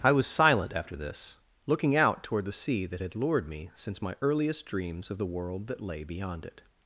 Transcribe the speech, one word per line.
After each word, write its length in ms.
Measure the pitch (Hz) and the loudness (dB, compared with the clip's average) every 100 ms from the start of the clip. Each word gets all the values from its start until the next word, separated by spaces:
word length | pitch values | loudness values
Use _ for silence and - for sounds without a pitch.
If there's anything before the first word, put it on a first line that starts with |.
I 80 | 131 | 6
was 140 | 143 | 6
silent 480 | 123 - 156 117 - | 4 6 6 6 2
after 220 | 82 - | -4 -4
this, 420 | 71 73 - - - _ _ - | -6 -6 -8 -14 -18 _ _ -2
looking 280 | 147 151 | 2 4
out 280 | 143 135 - | 6 6 4
toward 220 | - 107 | -2 -2
the 60 | 98 | -2
sea 360 | - - 113 90 | -4 -2 -2 -2
that 140 | 90 | -4
had 140 | 92 | -6
lured 320 | 107 143 151 78 | -2 0 0 -2
me 220 | 76 78 | -10 -10
since 260 | - - 95 | -10 -8 -4
my 140 | 95 - | -6 -2
earliest 460 | 139 151 151 156 | 0 2 0 -2
dreams 460 | - 98 90 85 - | -4 -4 -2 -6 -8
of 80 | 98 | -4
the 80 | 95 | -2
world 400 | 87 90 92 107 | -2 -4 -6 -6
that 120 | 127 | -6
lay 240 | 101 78 | -6 -6
beyond 400 | 78 85 95 85 | -6 -6 -6 -6
it. 200 | 85 - _ _ | -10 -16 _ _